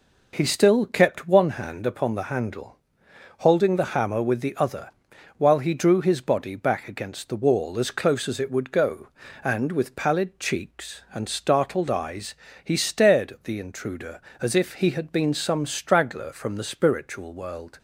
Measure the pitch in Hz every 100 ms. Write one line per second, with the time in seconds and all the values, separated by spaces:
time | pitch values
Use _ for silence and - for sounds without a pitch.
0 | _ _ _ - 147 - 202 233 214 -
1 | 175 - 170 196 175 113 82 85 120 -
2 | 123 104 95 135 110 82 - _ _ _
3 | _ - - _ 165 170 196 185 147 135
4 | 107 110 117 123 139 - 143 - - _
5 | _ - - _ 147 151 139 156 170 185
6 | 170 151 135 107 95 98 135 107 - 101
7 | 98 - - 117 139 117 80 98 127 -
8 | 180 139 - 127 135 127 131 175 135 80
9 | - _ - - 135 110 139 170 123 -
10 | 151 165 190 _ - 90 95 - - -
11 | _ - 110 - - 143 143 185 156 95
12 | 82 92 104 - - - - 165 - -
13 | 214 156 95 - - 104 92 - 113 87
14 | 82 - - - 123 180 180 - 185 143
15 | 160 165 151 147 - 156 147 - - 175
16 | 131 - 80 - 110 104 117 - 170 92
17 | - - 85 87 90 85 85 -